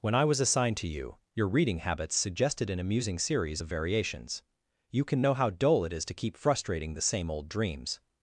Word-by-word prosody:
When 110 0 +1
I 140 +4 +6
was 150 -2 +4
assigned 125 -4 +4
to - - -3
you, 75 -3 -8 0.2
your 110 -3 +2
reading 115 - +3
habits 80 - -3
suggested 105 +4 +1
an 90 - -3
amusing 100 0 -1
series 80 -2 0
of 80 - -5
variations. 80 - -2 0.5
You 135 +4 +2
can 145 -2 0
know 140 +1 +4
how 130 -4 +2
dull 85 -1 +4
it 80 - -6
is 80 0 -3
to - - -8
keep 115 - -5
frustrating 80 - 0
the 80 - -10
same 85 0 +1
old 75 -1 -6
dreams!" 90 - -3
100 Hz, 210 wpm, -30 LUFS, 80-125 Hz, 0.5 s, I